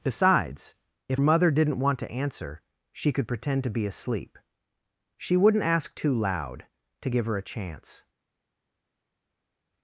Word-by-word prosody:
Besides, 70 - +2 0.3
if 130 +1 0
mother 165 +4 +5
didn't 150 -2 +2
want 140 -1 +1
to - - -7
answer, 120 - -5 0.3
she 150 - 0
could 120 - -2
pretend 135 +3 -2
to 125 - -2
be 110 -1 -2
asleep. 100 - -4 0.8
She 180 - 0
wouldn't 215 +3 +5
ask 165 -2 0
too 140 -5 0
loud, 90 - -3 0.4
to 130 - -3
give 120 -3 0
her 110 -3 -1
a 95 - -6
chance. 90 -9 -9
130 Hz, 140 wpm, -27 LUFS, 105-150 Hz, 0.8 s, mother